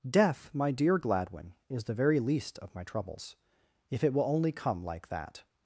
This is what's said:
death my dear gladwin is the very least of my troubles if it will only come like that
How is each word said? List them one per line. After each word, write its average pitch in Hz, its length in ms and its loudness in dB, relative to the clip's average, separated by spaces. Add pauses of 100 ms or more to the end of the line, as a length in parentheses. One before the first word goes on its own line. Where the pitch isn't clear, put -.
death 180 440 4
my 143 180 0
dear 147 260 4
gladwin 92 560 -2 (160)
is 123 140 -4
the 117 100 -4
very 139 260 4
least 131 400 -2
of - 140 -14
my 90 100 -10
troubles - 520 -8 (540)
if 127 140 -2
it 143 100 2
will 139 100 2
only 156 280 2
come 101 320 -4
like 82 260 -8
that - 340 -8 (220)